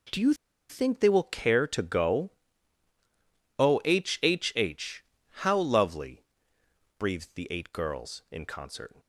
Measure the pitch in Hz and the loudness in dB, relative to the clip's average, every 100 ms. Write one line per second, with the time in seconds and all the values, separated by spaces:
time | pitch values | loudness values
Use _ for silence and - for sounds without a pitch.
0 | - 185 247 302 _ _ _ - 262 254 | -8 0 2 2 _ _ _ -2 -2 4
1 | 208 196 - - 120 117 151 - 85 90 | 6 4 2 -2 4 4 2 -4 0 2
2 | 85 113 190 _ _ _ _ _ _ _ | 2 2 -2 _ _ _ _ _ _ _
3 | _ _ _ _ _ - 139 135 - 185 | _ _ _ _ _ 2 2 4 2 0
4 | - - 160 175 - 117 95 71 - - | 0 -2 0 0 -4 -2 -2 -4 -12 -14
5 | _ _ _ - 185 196 165 117 95 80 | _ _ _ -6 -2 0 4 4 4 -2
6 | 67 - _ _ _ _ _ _ _ _ | -10 -14 _ _ _ _ _ _ _ _
7 | 104 87 - - 87 85 82 - 80 67 | -2 -2 -8 -12 -8 -8 -8 -6 -6 -6
8 | 58 - _ - 78 - 69 - - _ | -10 -18 _ -12 -12 -12 -14 -14 -16 _